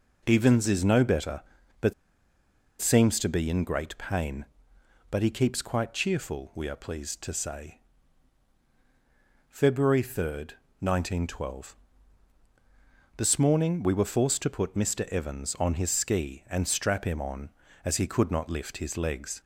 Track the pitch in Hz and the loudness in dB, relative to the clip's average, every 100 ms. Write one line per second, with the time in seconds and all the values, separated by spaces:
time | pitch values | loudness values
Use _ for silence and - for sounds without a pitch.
0 | _ _ - 117 123 120 110 95 98 117 | _ _ 2 4 6 6 4 2 4 4
1 | 123 80 78 71 - _ _ _ 107 - | 4 2 0 -10 -14 _ _ _ -2 -2
2 | _ _ _ _ _ _ _ - - 120 | _ _ _ _ _ _ _ -6 4 6
3 | 113 - 92 85 80 90 82 73 80 - | 6 4 0 0 0 0 0 -2 -4 -12
4 | - 95 76 69 - _ _ - _ _ | -4 -2 -2 -6 -12 _ _ -20 _ _
5 | _ 101 110 - 127 123 - 117 113 - | _ 0 0 2 0 0 -4 -4 -2 -4
6 | 190 180 - 71 67 - 73 71 - 80 | -2 -2 -4 -8 -8 -8 -6 -6 -8 -8
7 | 71 - - 82 85 73 78 - _ _ | -8 -10 -8 -6 -8 -10 -14 -20 _ _
8 | _ _ _ _ _ _ _ _ _ _ | _ _ _ _ _ _ _ _ _ _
9 | _ _ _ _ _ - 139 131 139 135 | _ _ _ _ _ 2 2 4 4 4
10 | 120 - 80 73 78 - _ _ 95 92 | 2 -2 -4 -4 -10 -16 _ _ 0 0
11 | 85 87 85 - 69 65 - - _ _ | 0 -2 -2 -4 -8 -8 -16 -20 _ _
12 | _ _ _ _ _ _ _ _ _ _ | _ _ _ _ _ _ _ _ _ _
13 | _ - 117 - 143 156 160 175 92 98 | _ -4 -2 2 4 4 2 0 0 2
14 | 101 - 135 - 143 - 92 101 104 - | 2 2 0 0 -4 -2 -2 0 -2 -2
15 | - 92 73 67 69 - 87 82 90 - | -4 -4 -4 -8 -8 -2 0 0 0 -2
16 | - 101 69 67 - 90 90 - 107 98 | 0 0 -2 -10 -6 -2 0 0 0 0
17 | 92 76 69 67 71 _ _ - 90 87 | -2 -4 -6 -8 -12 _ _ -8 -4 -2
18 | 92 - 92 82 80 80 - - 80 - | 0 2 2 0 -2 -6 -6 -8 -6 -2
19 | 82 67 69 - | -2 -4 -8 -12